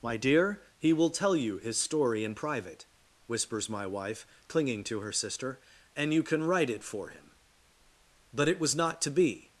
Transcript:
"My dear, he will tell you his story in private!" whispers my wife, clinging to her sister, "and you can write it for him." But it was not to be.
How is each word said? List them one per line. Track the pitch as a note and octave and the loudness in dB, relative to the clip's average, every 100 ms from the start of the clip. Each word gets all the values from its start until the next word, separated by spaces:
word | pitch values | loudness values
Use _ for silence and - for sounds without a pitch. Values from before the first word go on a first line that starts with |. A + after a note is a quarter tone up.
"My | A#2 A2+ | -4 0
dear, | B2+ D3+ F#3+ G3+ - _ | 4 6 4 -2 -14 _
he | D#3+ | 2
will | D#3+ E3 | 4 4
tell | E3 G3 | 2 2
you | F3 A2+ F#2+ | 2 0 -2
his | A2+ A2 | -2 -2
story | - D#3 B2+ A2 | 0 2 2 2
in | A2 | -2
private!" | G#2+ D3+ C3+ F#2 - - _ _ _ - | -4 -4 -4 -6 -16 -20 _ _ _ -6
whispers | A2+ - A2 G#2 | -4 -2 -4 -4
my | G#2 G2 | -6 -4
wife, | G2 G2 A2 - - - | -4 -6 -8 -12 -20 -4
clinging | E3 C#3 G#2+ | -2 0 -2
to | G2 A2 | -4 -6
her | G#2 | -4
sister, | - G#2 - C3 B2+ - - - | -4 -4 -6 -8 -10 -20 -20 -14
"and | - D3+ | -4 2
you | D#3 | 2
can | - D#3 | 2 0
write | D#3+ F#3 C#3 | 2 2 0
it | G#2 | -2
for | - G#2 D#2+ | -6 -8 -10
him." | D2 - _ _ _ _ _ _ _ _ _ _ | -14 -20 _ _ _ _ _ _ _ _ _ _
But | A#2 D3 | 0 2
it | F3+ | 2
was | D3+ | 0
not | C#3+ E3 - | 2 0 0
to | D#3+ | 0
be. | C#3+ E3 F#2+ - _ | 4 2 2 -14 _